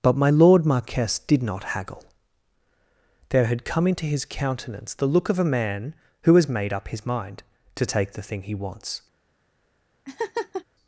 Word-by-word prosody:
But 125 +1 +4
my 140 +1 +4
lord 165 +3 +8
Marquess 125 -5 0
did 145 -4 +2
not 105 -5 -5
haggle. - - -9 1.3
There 130 -2 +4
had 120 +1 -3
come 165 +2 0
into 180 -3 -1
his 145 -3 -2
countenance 125 -6 -6
the 140 - -2
look 175 +9 +2
of 200 -3 +1
a 185 - +2
man 120 -2 -2 0.3
who 165 - +8
has 170 -5 +6
made 100 -5 -3
up 100 0 -6
his 110 -1 -9
mind 115 -6 -6 0.3
to - - -1
take 100 -2 -2
the 105 - -10
thing 100 -2 -9
he 105 +1 -7
wants. 100 +1 -8
125 Hz, 165 wpm, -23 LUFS, 105-150 Hz, 1.3 s, lord